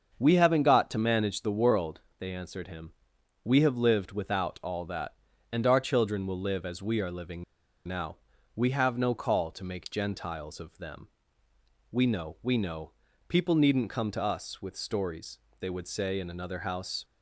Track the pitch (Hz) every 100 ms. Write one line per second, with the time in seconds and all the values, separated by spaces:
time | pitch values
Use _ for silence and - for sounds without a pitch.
0 | _ _ 131 175 170 160 143 123 - 113
1 | 110 113 107 - 110 104 120 107 82 78
2 | _ _ 92 92 90 95 90 82 82 _
3 | _ _ _ _ 107 135 151 123 117 107
4 | 90 101 95 98 87 - 90 87 85 85
5 | 73 _ _ _ _ 117 120 131 - 127
6 | 107 101 95 92 98 95 90 87 98 113
7 | 92 90 82 85 87 _ _ _ 87 90
8 | 80 - _ _ _ - 123 135 131 120
9 | 123 117 - 101 82 - 92 90 - 104
10 | 101 101 87 80 76 - 82 _ 80 -
11 | - _ _ _ _ _ _ _ _ 120
12 | 127 101 80 - 120 123 95 80 78 _
13 | _ _ _ 175 175 160 147 131 107 -
14 | 107 98 101 87 - - 95 - - 107
15 | 95 82 - - _ _ 92 90 85 -
16 | 95 98 87 87 90 90 95 90 92 -
17 | - _